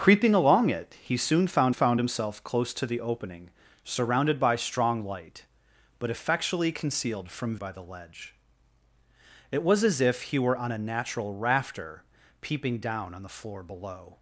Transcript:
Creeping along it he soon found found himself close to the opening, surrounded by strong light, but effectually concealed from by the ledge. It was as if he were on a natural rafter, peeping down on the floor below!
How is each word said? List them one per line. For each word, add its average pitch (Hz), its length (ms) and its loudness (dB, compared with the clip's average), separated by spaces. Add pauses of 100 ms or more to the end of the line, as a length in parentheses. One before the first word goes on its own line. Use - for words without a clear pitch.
Creeping 208 320 6
along 180 380 6
it 90 280 -6
he - 160 -4
soon 160 300 2
found 127 300 2
found 123 320 2
himself 113 420 -4
close 120 320 -2
to 131 140 -4
the 120 120 -4
opening, 92 520 -8 (320)
surrounded 127 560 0
by 120 160 4
strong 117 500 0
light, 92 380 -12 (560)
but 113 100 -4
effectually 165 640 -2
concealed 110 580 -4
from 113 260 -4
by 98 160 -8
the 92 120 -14
ledge. 87 500 -16 (1160)
It 147 120 0
was 202 220 4
as 160 160 2
if 123 220 4
he - 160 -2
were 123 180 2
on 120 140 -4
a 113 80 -4
natural 110 560 -4
rafter, 104 720 -2 (360)
peeping 131 380 -4
down 107 340 -6
on 92 80 -12
the 95 80 -14
floor 101 340 -12
below! 92 480 -12 (100)